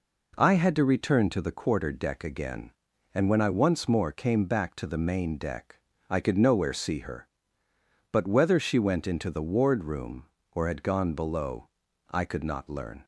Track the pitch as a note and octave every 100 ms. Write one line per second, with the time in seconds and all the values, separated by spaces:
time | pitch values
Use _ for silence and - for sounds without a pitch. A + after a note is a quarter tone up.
0 | _ _ _ - D3 F#3+ F#3 D#3 C3+ C3
1 | - C3+ G2 G2+ E2+ - - G#2 D#2+ C2+
2 | D2+ C#2 D#2+ C#2 C2+ A#1 A1+ _ _ _
3 | _ G2 G2 G#2+ G#2 F#2 D#3 E3 - A2+
4 | E2 - B2 A2+ F#2 A2 F2 - E2+ D#2+
5 | E2 F#2 E2+ D2 D2 A#1 _ - _ _
6 | _ F#2+ A2 F#2+ B2 A2+ D2+ - - D2+
7 | - A#1+ - _ _ _ _ _ _ _
8 | _ A2 F#2+ A2 E3 F3 - B2+ G2+ F2+
9 | F#2+ E2 F#2 D#2+ D#2+ G2+ C3+ B2 D2+ D2
10 | A#1+ B1 - _ _ E2+ E2 D#2+ - F#2+
11 | F2+ D2+ D#2+ D#2+ C#2 A#1 - _ _ _
12 | _ F2+ F2 E2+ D#2 C#2+ - C#2+ A#1 B1